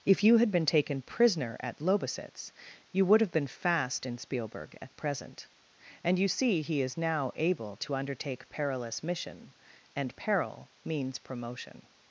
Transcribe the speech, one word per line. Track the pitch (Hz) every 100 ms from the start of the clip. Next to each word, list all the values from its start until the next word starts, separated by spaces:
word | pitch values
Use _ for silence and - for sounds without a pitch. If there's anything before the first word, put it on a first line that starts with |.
If | - 196
you | 208 233
had | 226
been | 180
taken | 160 156 - 139
prisoner | - - 240 175 117 113
at | 127 -
Lobositz, | 165 196 143 - - - - - - - _
you | 185
would | 185 208
have | 208
been | 160 139
fast | - 180 170 131 -
in | 131 120
Spielberg | - 127 113 90 73 -
at | - -
present; | 151 143 - 135 - _ _ _ - -
and | 165 180
you | 190
see | - 262 170
he | 147 147
is | 131 -
now | 165 156 131
able | - 165 175 107 98
to | -
undertake | 135 139 131 143 127 -
perilous | - 143 131 117 -
mission, | 160 175 - 82 139 _ - - _
and | 143 135
peril | - - 196 113 - 131 _
means | 160 160 131 -
promotion." | - 123 120 127 - - - _ _